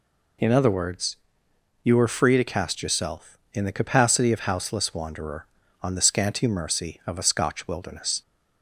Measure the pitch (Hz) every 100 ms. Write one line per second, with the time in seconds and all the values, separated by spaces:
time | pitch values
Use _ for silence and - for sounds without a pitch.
0 | _ _ _ _ 110 127 131 95 87 90
1 | - - _ _ _ _ _ _ 120 120
2 | 120 - 127 127 120 104 87 - 80 -
3 | 87 80 - _ _ - 98 - - 135
4 | 120 - 120 110 - 92 - 107 - 85
5 | 80 78 78 76 - _ _ _ 90 92
6 | - - 101 - 123 95 78 - 85 -
7 | - 90 - - 78 - - 85 - 78
8 | - - _ _ _ _